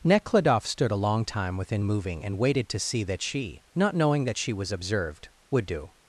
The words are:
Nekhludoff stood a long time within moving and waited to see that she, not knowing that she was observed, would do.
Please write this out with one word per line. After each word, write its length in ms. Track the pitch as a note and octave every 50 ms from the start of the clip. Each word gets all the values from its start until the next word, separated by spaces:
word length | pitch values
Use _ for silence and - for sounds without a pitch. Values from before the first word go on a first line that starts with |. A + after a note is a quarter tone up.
| -
Nekhludoff 600 | E3 G3 G#3 - - - G#3 D3+ D#3 B2 G#2+ -
stood 240 | - - - C#3+ A2
a 40 | G#2
long 300 | G2 G2+ G#2 G#2+ A2+ A2
time 320 | - - G#2+ F#2+ F2+ F#2
within 260 | F#2+ F#2+ - A2+ G2+
moving 420 | G2+ G2 G#2 G#2 F2+ F#2+ F2 D#2 D#2+
and 140 | G2+ G2 F#2+
waited 320 | A#2+ C3+ C#3 C3+ A2 -
to 80 | - F#2+
see 260 | - - - A#2 G#2
that 160 | F2+ F#2+ -
she, 400 | - - - C#3 B2 F#2 - - _ _ _
not 200 | E3+ G3 G#3 F3
knowing 300 | F3 D#3 D3 D3 D3 C3
that 140 | B2 G#2+ -
she 160 | - - A2
was 180 | F#2+ G2 F#2
observed, 560 | G2+ F2 F2+ F#2 A2 G2+ F2 D#2 D2+ - - - _ _ _ _
would 160 | C#3 B2+ G2+
do. 240 | - F2+ D2+ C#2 - _ _ _